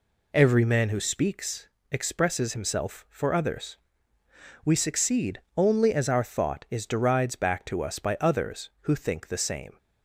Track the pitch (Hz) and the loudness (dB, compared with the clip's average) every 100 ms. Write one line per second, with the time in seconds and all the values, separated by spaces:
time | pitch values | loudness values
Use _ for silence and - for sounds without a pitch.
0 | _ _ _ 151 139 120 117 117 110 107 | _ _ _ 6 6 6 4 2 2 -2
1 | - - 190 - - - - _ _ - | -4 -2 -4 -4 -10 -10 -14 _ _ -6
2 | - - 170 - 117 110 98 98 73 - | -6 0 0 0 -4 -4 -4 -4 -4 -10
3 | _ - 143 170 147 - - - _ _ | _ -4 0 0 -2 -6 -12 -18 _ _
4 | _ _ _ - - - - 160 - - | _ _ _ -20 -20 -6 0 0 0 -2
5 | - 247 117 92 _ - 196 220 226 143 | 0 0 0 -6 _ 0 2 4 2 2
6 | 135 123 117 - 80 69 - 117 - 113 | 2 0 0 -2 -2 -2 -6 -8 -4 0
7 | 123 127 123 - 92 92 - 92 71 - | 2 2 0 -2 -2 -2 -4 -4 -4 -4
8 | 101 104 160 127 60 - - _ - 147 | -4 0 2 0 -4 -8 -16 _ -2 -2
9 | - 82 - 90 - 80 53 _ _ _ | -2 -6 -6 -4 -4 -6 -10 _ _ _